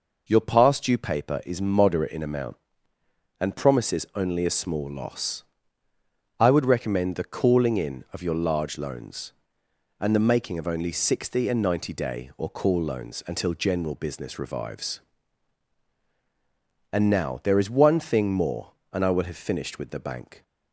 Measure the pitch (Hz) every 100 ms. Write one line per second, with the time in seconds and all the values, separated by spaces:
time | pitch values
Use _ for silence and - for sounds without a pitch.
0 | _ _ _ 110 - 117 127 139 - 123
1 | - 78 - 71 - 90 98 101 101 85
2 | 78 78 73 73 64 - _ _ _ _
3 | _ _ _ _ 98 - 143 135 - 85
4 | - 104 92 87 87 - 90 78 71 69
5 | 58 - - - _ _ _ _ _ _
6 | _ _ _ _ 113 147 131 120 113 95
7 | 90 87 87 - 123 123 120 110 76 65
8 | - - 85 82 82 78 78 - 71 62
9 | 52 - - _ _ _ _ _ _ _
10 | 104 107 113 120 - 85 82 82 87 85
11 | - 131 - 127 120 120 101 85 - 80
12 | 71 60 64 - 80 - 98 87 80 65
13 | 58 - - 90 90 85 98 90 80 69
14 | 78 69 67 - 67 64 55 52 - -
15 | _ _ _ _ _ _ _ _ _ _
16 | _ _ _ _ _ _ _ _ _ 104
17 | 104 101 73 64 101 98 101 127 151 165
18 | - 113 104 95 78 58 53 _ _ 92
19 | 95 90 87 87 - 87 - - 67 69
20 | 69 62 - - _ _ _